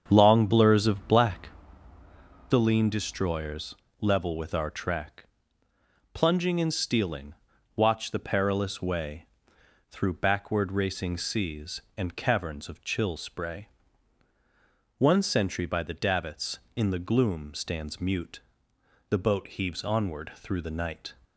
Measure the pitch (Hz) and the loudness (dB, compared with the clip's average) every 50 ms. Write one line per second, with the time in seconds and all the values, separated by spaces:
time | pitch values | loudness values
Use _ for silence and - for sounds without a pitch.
0 | _ - 101 104 104 104 110 117 110 98 113 113 110 107 107 104 101 110 101 98 | _ 8 8 10 10 10 8 6 6 4 6 6 8 8 6 6 4 0 -2 -2
1 | - - 110 113 120 107 87 - - - - - - - - - - - - - | 0 2 4 4 4 2 -2 -8 -14 -20 -20 -20 -20 -20 -20 -20 -20 -20 -20 -20
2 | - - - - - - - - - - - 123 113 110 110 113 110 107 104 107 | -20 -20 -20 -20 -20 -20 -20 -20 -2 2 2 4 4 4 4 4 4 2 0 -2
3 | - - - - 98 87 82 80 78 76 76 78 - - - _ _ _ _ _ | -4 -6 -4 -2 -2 -2 0 -2 -4 -6 -8 -8 -10 -14 -16 _ _ _ _ _
4 | 107 101 98 92 78 87 82 80 80 78 - 80 78 76 - - - 92 87 80 | 2 2 2 2 2 -2 -2 -4 -4 -4 -2 -4 -4 -4 -6 -6 -4 -4 -4 -4
5 | 76 - _ - - _ _ _ _ _ _ _ _ _ _ _ _ _ _ _ | -4 -10 _ -20 -20 _ _ _ _ _ _ _ _ _ _ _ _ _ _ _
6 | _ _ _ - - 165 180 180 175 180 175 175 165 160 - - - - 127 113 | _ _ _ 0 2 2 2 2 0 0 0 0 0 -2 -2 -4 -4 0 0 0
7 | 101 85 78 69 69 73 78 _ _ _ _ _ _ _ _ - 110 110 113 - | 0 -2 -6 -10 -12 -16 -20 _ _ _ _ _ _ _ _ 2 2 2 2 0
8 | - - - 101 - - - 98 95 101 98 101 101 95 - - 92 90 90 85 | -6 -8 -8 -8 -4 -2 0 0 2 2 0 0 -2 -4 -6 -6 -4 -4 -2 -2
9 | 78 73 76 85 - _ _ _ _ _ _ _ _ _ _ _ _ _ - - | -4 -6 -10 -12 -16 _ _ _ _ _ _ _ _ _ _ _ _ _ -6 -2
10 | - 95 85 - - 98 101 101 - - 110 104 101 87 95 101 98 95 92 - | -2 -2 -2 0 0 0 0 0 -2 -4 -2 -2 -2 0 0 -2 -2 -2 -2 -4
11 | 95 90 87 85 - - - 113 98 82 76 76 76 - - - _ _ _ - | -6 -4 -4 -6 -6 -4 -4 -4 -4 -4 -6 -10 -12 -12 -14 -14 _ _ _ -8
12 | 95 87 - - - 135 120 101 90 80 76 73 - - 82 _ _ - - - | -8 -6 -6 -4 -2 0 0 0 -2 -6 -10 -10 -12 -14 -16 _ _ -8 -4 -2
13 | 110 95 82 76 - - _ - 85 82 82 98 107 _ _ _ _ _ _ _ | -2 -4 -4 -8 -12 -12 _ -8 -8 -8 -8 -10 -14 _ _ _ _ _ _ _
14 | _ _ _ _ _ _ _ _ _ _ _ _ _ _ _ _ _ _ _ _ | _ _ _ _ _ _ _ _ _ _ _ _ _ _ _ _ _ _ _ _
15 | 131 143 180 202 196 - - 120 98 90 - - 90 82 87 85 82 80 82 - | 4 4 4 4 2 0 0 0 0 0 -2 -6 -4 -4 -4 -4 -4 -6 -6 -4
16 | - 98 92 90 80 80 73 - - - - - _ _ _ 123 110 98 92 90 | -2 0 0 0 -2 -6 -10 -10 -10 -10 -10 -12 _ _ _ -2 -2 -2 -2 -4
17 | 87 - 117 127 127 107 87 78 76 76 76 - - - 90 80 78 73 - - | -2 0 2 2 2 2 0 -4 -8 -12 -12 -12 -6 -6 -6 -6 -6 -8 -8 -4
18 | 90 92 95 90 82 - - - _ _ _ _ _ _ _ _ _ _ _ _ | -2 -2 -2 -2 -4 -8 -14 -20 _ _ _ _ _ _ _ _ _ _ _ _
19 | _ _ 110 98 92 113 101 95 - - - - 95 90 82 - - 104 107 113 | _ _ -4 0 2 2 0 0 -2 -10 -8 -6 -6 -6 -6 -6 -4 -2 -2 0
20 | 104 92 78 73 78 - - - - - 101 87 80 82 78 82 87 82 80 - | 0 -2 -6 -8 -10 -14 -16 -18 -6 -4 -4 -4 -4 -4 -4 -4 -4 -6 -6 -10
21 | - - - _ _ _ _ | -16 -20 -20 _ _ _ _